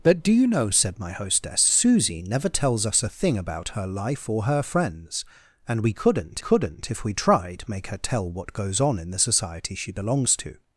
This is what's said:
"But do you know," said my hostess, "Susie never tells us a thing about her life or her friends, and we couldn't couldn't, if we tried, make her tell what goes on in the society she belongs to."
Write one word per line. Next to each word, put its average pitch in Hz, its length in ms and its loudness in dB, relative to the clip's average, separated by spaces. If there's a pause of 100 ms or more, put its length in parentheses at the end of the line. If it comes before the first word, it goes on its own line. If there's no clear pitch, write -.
"But 165 200 4
do 202 80 4
you 247 160 6
know," 147 220 2
said 95 300 2
my 90 120 -8
hostess, - 500 -2
"Susie 214 600 4
never 120 280 -2
tells 120 360 2
us - 180 2
a 107 60 -4
thing 160 280 0
about 85 320 -6
her 98 160 -6
life 98 440 -6
or 110 140 -2
her 143 200 0
friends, 85 640 -4 (420)
and 113 140 0
we 110 120 2
couldn't 135 500 0
couldn't, 147 520 0
if - 140 -6
we 104 100 -2
tried, 90 540 0
make 98 200 -6
her 98 100 -8
tell 98 320 -2
what 90 240 -8
goes 98 260 -4
on 139 180 2
in 85 140 -8
the 95 80 -6
society 95 560 -2
she - 160 -8
belongs 113 460 0
to." - 200 -12 (180)